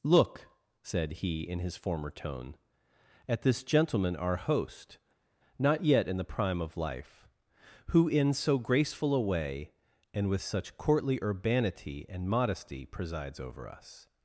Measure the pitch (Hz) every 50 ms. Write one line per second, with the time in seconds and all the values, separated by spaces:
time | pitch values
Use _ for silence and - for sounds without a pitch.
0 | - 151 170 170 120 - - - - - _ _ _ _ _ _ _ - - 90
1 | 80 78 87 - - 90 82 80 80 - 87 87 90 90 - - - 98 85 78
2 | 73 76 - - - 80 69 64 62 67 71 _ _ _ _ _ _ _ _ _
3 | _ _ _ _ _ - 120 - - 131 120 - - - - 151 160 - - 104
4 | 95 90 87 71 87 90 90 90 - - 156 120 73 - - - - _ - _
5 | _ _ _ _ _ _ _ _ _ _ _ - 127 143 156 - 185 151 139 120
6 | 98 - 95 92 90 - - - 107 95 92 87 82 78 - 85 80 76 65 64
7 | - - - - - - _ _ _ _ _ _ - - - - _ - - 165
8 | 170 160 - 147 143 143 139 - - 156 139 131 117 - 123 139 151 - - -
9 | 156 143 139 131 113 98 92 82 78 71 67 71 76 - _ _ _ _ _ _
10 | _ _ - 104 101 98 98 92 - - - 95 - - - - - - 151 151
11 | - 135 131 - - 104 101 92 - 110 120 127 120 98 - - - 78 69 71
12 | - - 90 90 90 95 107 120 127 110 92 - - - 71 67 65 - - -
13 | 92 82 85 78 71 69 69 - 65 64 60 65 60 50 - - - - - -
14 | - _ _ _